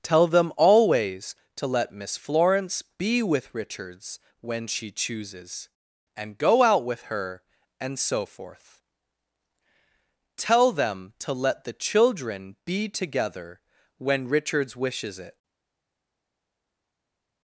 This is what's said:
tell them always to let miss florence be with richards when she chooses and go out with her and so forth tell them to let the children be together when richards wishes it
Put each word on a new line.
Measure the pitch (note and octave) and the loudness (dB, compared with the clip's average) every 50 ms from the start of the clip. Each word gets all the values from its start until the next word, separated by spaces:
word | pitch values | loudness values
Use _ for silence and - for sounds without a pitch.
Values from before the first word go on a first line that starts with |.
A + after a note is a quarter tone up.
| - | -2
tell | - E3 D#3+ F3 | 4 4 4 6
them | E3+ D#3+ F3 E3+ E3 - | 6 6 4 4 4 2
always | - D#3 F#3 G#3 A3+ A#3 F#3 D3 A#2+ G#2+ G2 F#2+ F#2+ - - - _ _ _ _ | 4 6 8 8 8 6 6 4 2 2 -2 -4 -8 -12 -14 -16 _ _ _ _
to | - D3 | -6 -4
let | C3 B2+ A#2+ A#2 - - | -2 0 0 -2 -2 -6
miss | G2+ G2+ - - | -12 -10 -10 -10
florence | - - - D3 D#3+ E3+ F#3 F#3+ G3 F#3+ F3+ - - | -10 -6 -2 2 4 4 4 4 2 -2 -4 -8 -10
be | - _ _ - F3+ G#3+ A#3+ A#3+ | -10 _ _ -4 -2 0 0 0
with | A#3 F#3+ D#3 C3 - - - | 2 2 0 0 -2 -6 -8
richards | A2+ G#2 _ - - G2 F2+ F2+ F#2 - - - - _ _ _ _ | -8 -8 _ -10 -12 -12 -12 -14 -16 -16 -16 -16 -18 _ _ _ _
when | - A#2 A#2 A#2 A2+ | -8 -6 -6 -6 -6
she | G#2+ - - A#2 G#2+ | -6 -6 -6 -8 -8
chooses | G2 - - - A#2+ A2 G#2+ G2 G2 F2+ F2 - - - - _ _ _ _ _ _ _ _ _ _ | -6 -6 -6 -4 -4 -8 -8 -10 -14 -16 -16 -14 -16 -16 -16 _ _ _ _ _ _ _ _ _ _
and | - G#2+ G#2+ G#2+ _ | -12 -12 -12 -6 _
go | D3 E3 A3+ B3+ B3+ | 4 4 6 6 6
out | A3+ G#3 D#3+ A#2+ | 6 4 2 0
with | A#2+ A#2+ - - | -4 -6 -6 -6
her | - - G#2 F#2+ F#2 F#2 F2+ _ _ _ _ _ _ _ _ | -6 -6 -4 -4 -6 -10 -12 _ _ _ _ _ _ _ _
and | B2 C3 C#3 C3 | -8 -8 -6 -4
so | - - C3 A2 G2+ | -4 -2 -2 -2 -2
forth | - - - F#2+ F2 E2+ _ _ _ _ _ _ _ _ _ _ _ _ _ _ _ _ _ _ _ _ _ _ _ _ _ _ _ _ _ _ _ _ _ _ _ _ | -4 -10 -16 -16 -16 -16 _ _ _ _ _ _ _ _ _ _ _ _ _ _ _ _ _ _ _ _ _ _ _ _ _ _ _ _ _ _ _ _ _ _ _ _
tell | - - - A3+ A#3+ B3 B3+ | -10 0 2 4 4 4 4
them | G3+ D3 B2+ A2 G2 F#2+ F#2 G2 _ _ | 4 0 -2 -2 -2 -8 -12 -16 _ _
to | - - C3+ | -6 -6 -4
let | B2+ C3 C3+ B2+ - _ | 0 0 -2 -2 -2 _
the | B2 A2+ | -12 -10
children | _ - - - G#3 A#3 B3+ A3+ E3+ C3 A#2 G2+ F#2+ F#2+ F#2+ G2+ _ _ | _ -8 0 4 4 4 4 4 -2 -6 -6 -8 -8 -10 -14 -18 _ _
be | E3+ F3+ G3+ G#3+ G#3 | -4 -4 -4 -4 -6
together | G#3 - F#3+ D3+ B2+ C3 A2+ G#2 - F#2 E2+ E2+ F2+ _ _ _ _ _ _ _ _ _ | -6 -6 -8 -4 -2 -2 -2 -2 -6 -10 -14 -14 -16 _ _ _ _ _ _ _ _ _
when | C3 C3+ C#3 C3+ C3 | -2 0 0 0 0
richards | B2 C#3 D3+ D3+ - - D3 C#3 B2 - | 0 0 0 0 0 -2 -2 -2 -2 -4
wishes | B2 C3 C3 B2 - - G#2+ F#2 F#2 | -4 -4 -4 -4 -6 -8 -8 -10 -10
it | F2+ F#2+ _ _ _ _ _ _ _ _ _ _ _ _ _ _ _ _ _ _ _ _ _ _ _ _ _ _ _ _ _ _ _ _ _ _ _ _ _ _ _ _ _ _ _ _ | -14 -16 _ _ _ _ _ _ _ _ _ _ _ _ _ _ _ _ _ _ _ _ _ _ _ _ _ _ _ _ _ _ _ _ _ _ _ _ _ _ _ _ _ _ _ _